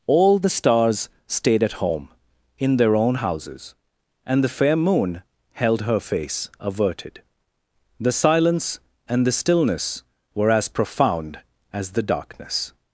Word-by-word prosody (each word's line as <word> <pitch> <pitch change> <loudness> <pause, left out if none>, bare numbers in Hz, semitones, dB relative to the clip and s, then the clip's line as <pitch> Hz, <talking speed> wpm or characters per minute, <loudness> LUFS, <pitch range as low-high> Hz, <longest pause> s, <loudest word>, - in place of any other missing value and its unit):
All 195 +4 +6
the 195 0 +1
stars 115 - +2 0.2
stayed 110 -1 +2
at 110 - -2
home 80 -7 -3 0.5
in 135 -1 +1
their 110 -3 +4
own 115 +4 +2
houses, 110 -11 -6 0.5
and 130 +1 +1
the 130 0 -1
fair 145 +3 +3
moon 130 - 0 0.3
held 115 -2 0
her 110 -1 0
face - - -4
averted. 100 -2 -4 0.8
The 125 +2 +1
silence 165 +3 +3 0.3
and 125 +1 +1
the 125 - +2
stillness 170 - +1 0.3
were 105 +2 +2
as 110 -1 +3
profound 80 -2 -1 0.3
as 95 -2 -6
the 115 +2 -1
darkness. - - -4
115 Hz, 135 wpm, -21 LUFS, 100-135 Hz, 0.8 s, All